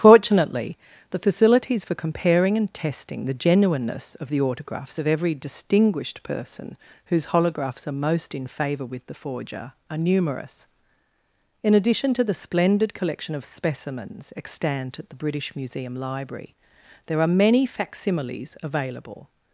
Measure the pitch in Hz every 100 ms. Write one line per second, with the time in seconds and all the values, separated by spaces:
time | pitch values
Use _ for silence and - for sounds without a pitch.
0 | 214 226 - 196 151 127 110 - _ -
1 | _ 185 208 - 220 247 - 233 - -
2 | 160 - 180 170 190 214 208 - 156 -
3 | - 120 127 131 170 185 202 143 117 131
4 | - - 131 143 135 123 - - 135 -
5 | 151 156 170 143 147 - - 202 220 160
6 | 131 - - 139 - - - 139 - _
7 | _ 170 - 170 170 160 131 - - 139
8 | 147 165 - 143 131 - 143 143 123 123
9 | - - 147 123 113 98 139 _ _ 156
10 | 165 190 165 131 - - - _ _ _
11 | _ _ _ _ _ _ 214 208 202 226
12 | 269 254 220 175 - 175 180 202 214 -
13 | 170 - - 151 - - 165 139 - 127
14 | 98 - - - - - 160 139 131 -
15 | - 131 151 147 - 143 131 139 127 127
16 | 131 135 135 120 - _ _ _ _ -
17 | - 156 165 185 208 247 262 - 185 -
18 | - 170 123 127 135 - 156 147 131 123
19 | 120 101 - _ _